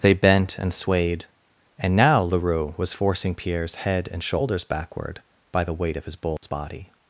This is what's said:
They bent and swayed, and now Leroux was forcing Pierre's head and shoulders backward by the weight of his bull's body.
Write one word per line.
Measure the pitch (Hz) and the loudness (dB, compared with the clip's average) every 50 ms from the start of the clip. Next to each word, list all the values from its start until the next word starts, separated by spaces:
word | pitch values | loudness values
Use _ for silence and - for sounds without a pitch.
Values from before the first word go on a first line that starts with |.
They | - 101 98 | 6 6 4
bent | 95 - 95 95 98 92 95 - | 6 6 6 6 6 4 0 -2
and | - 98 92 | -4 -4 -2
swayed, | - - - 95 95 90 85 85 87 85 - _ _ _ _ _ _ _ _ _ _ | -2 -2 0 2 2 2 2 0 -2 -4 -8 _ _ _ _ _ _ _ _ _ _
and | - - 92 92 | -4 0 2 4
now | 101 123 151 156 117 | 6 6 6 6 4
Leroux | 92 85 92 87 85 87 82 80 78 73 80 | 2 2 0 0 0 0 0 0 -2 -4 -4
was | - 92 - | -6 -6 -6
forcing | - - 98 98 92 - - 95 87 | -2 0 0 0 0 0 -2 -2 -4
Pierre's | - - 90 85 85 82 85 - | -4 -4 -4 -2 -2 -2 -4 -6
head | - - 98 95 92 87 - | -4 -2 -2 -2 -2 -2 -4
and | - 87 | -8 -6
shoulders | - - - 82 143 127 101 87 | -4 -2 0 0 0 0 -2 -4
backward | - _ 73 78 80 - - - - 71 - - _ _ _ _ _ _ | -4 _ -6 -6 -6 -8 -10 -10 -10 -10 -12 -14 _ _ _ _ _ _
by | - 90 87 | -2 -2 -2
the | 85 | -2
weight | 82 82 90 82 78 | -2 -2 -2 -4 -4
of | 78 - | -4 -8
his | 78 80 | -10 -12
bull's | - - 82 78 73 - | -6 -4 -4 -4 -4 -6
body. | - 73 73 73 73 - - 92 - _ _ _ | -8 -6 -8 -6 -8 -12 -14 -14 -18 _ _ _